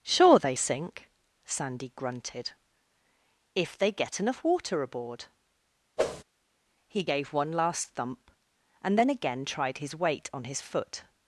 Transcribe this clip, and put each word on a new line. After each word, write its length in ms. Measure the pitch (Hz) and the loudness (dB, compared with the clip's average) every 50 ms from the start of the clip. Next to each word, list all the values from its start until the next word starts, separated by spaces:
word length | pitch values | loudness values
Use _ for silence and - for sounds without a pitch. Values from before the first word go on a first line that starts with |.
| _ | _
"Sure 360 | - - - 359 359 294 190 | -2 6 8 10 10 10 10
they 160 | - 139 127 | 8 2 -2
sink," 580 | - - - 131 131 165 180 _ - - _ _ _ _ _ _ _ _ | -2 -2 -2 -2 -4 -4 -10 _ -16 -20 _ _ _ _ _ _ _ _
Sandy 460 | - - - 151 135 127 123 135 127 | -10 -8 -6 -6 -6 -6 -8 -10 -12
grunted, 640 | _ - 135 127 127 123 - - - 123 120 - - _ _ _ _ _ _ _ _ _ _ _ _ _ _ _ _ _ _ _ _ | _ -6 -6 -6 -6 -6 -10 -10 -12 -10 -10 -10 -12 _ _ _ _ _ _ _ _ _ _ _ _ _ _ _ _ _ _ _ _
"if 240 | 185 170 - - | 0 0 0 -2
they 140 | - 196 208 | 0 0 0
get 300 | 208 - - - - - | 0 -2 -4 -4 -2 -2
enough 240 | 190 233 254 - - | -2 -2 -2 0 2
water 360 | 320 359 359 - - 185 156 | 2 2 2 0 -4 -2 -2
aboard." 440 | 135 123 - 127 120 117 120 117 - - _ _ _ _ _ _ _ _ _ _ _ _ _ - - - - - - _ _ _ _ _ _ _ _ _ _ _ _ _ | -4 -4 -6 -10 -10 -10 -12 -14 -16 -20 _ _ _ _ _ _ _ _ _ _ _ _ _ -2 -2 -2 -2 -12 -18 _ _ _ _ _ _ _ _ _ _ _ _ _
He 160 | - 208 | -4 -4
gave 320 | 170 165 143 143 143 - 151 | -2 0 -2 -2 -2 -2 -2
one 180 | 147 143 156 | -2 -2 0
last 360 | 165 165 165 170 165 - - - | 0 0 0 0 0 -4 -8 -6
thump 420 | _ - 123 123 131 _ _ - _ _ _ _ _ _ _ _ _ _ | _ -6 -4 -4 -6 _ _ -20 _ _ _ _ _ _ _ _ _ _
and 160 | - 190 202 | -2 2 4
then 120 | 220 240 269 | 4 4 4
again 360 | 285 247 - 139 123 131 139 | 2 0 -2 -4 -2 -4 -6
tried 340 | - - - 139 131 131 - | -6 -4 -2 -2 -2 -2 -6
his 180 | 147 139 - | -8 -10 -4
weight 320 | 156 180 165 143 - _ - | 0 0 0 0 -2 _ -10
on 120 | - 135 123 | -10 -10 -8
his 160 | 131 139 - | -8 -8 -10
foot. 420 | - - - 135 - _ - - - _ _ _ _ | -10 -4 -4 -4 -4 _ -12 -16 -16 _ _ _ _